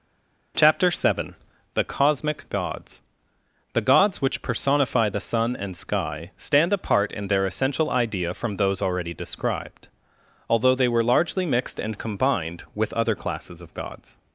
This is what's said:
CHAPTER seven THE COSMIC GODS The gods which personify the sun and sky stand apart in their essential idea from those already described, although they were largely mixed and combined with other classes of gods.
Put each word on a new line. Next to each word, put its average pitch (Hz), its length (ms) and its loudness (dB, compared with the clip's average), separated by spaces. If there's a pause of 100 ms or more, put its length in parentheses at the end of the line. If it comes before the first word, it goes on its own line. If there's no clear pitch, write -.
(560)
CHAPTER 156 340 4
seven 90 460 0 (380)
THE 107 100 0
COSMIC 147 640 0
GODS - 540 -4 (720)
The 117 80 2
gods 156 400 2
which - 200 -2
personify 123 680 0
the 101 100 -2
sun 117 340 0
and 98 220 -6
sky 80 640 -4
stand 160 340 2
apart 110 400 0
in 101 160 -6
their 98 180 2
essential 139 440 0
idea 104 440 0
from 104 220 -4
those 98 260 2
already 90 300 -2
described, - 760 -6 (580)
although 117 260 4
they 123 140 2
were 117 160 4
largely 156 400 2
mixed 131 340 -2
and - 200 -4
combined 104 680 -2 (100)
with 107 200 0
other 113 220 0
classes 82 440 -6
of 85 140 -14
gods. - 420 -10 (200)